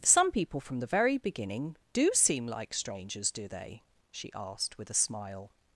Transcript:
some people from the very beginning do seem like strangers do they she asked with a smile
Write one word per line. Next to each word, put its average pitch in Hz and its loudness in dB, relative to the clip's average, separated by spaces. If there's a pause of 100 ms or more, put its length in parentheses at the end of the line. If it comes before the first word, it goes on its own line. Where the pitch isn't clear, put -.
some 359 8
people 170 -2
from 131 -6
the 120 -4
very 247 2
beginning 135 -6 (180)
do 302 4
seem 127 4
like 113 -8
strangers 98 -6
do 104 -10
they 98 -12 (280)
she - -12
asked 101 -6
with 107 -10
a 107 -10
smile 101 -4 (240)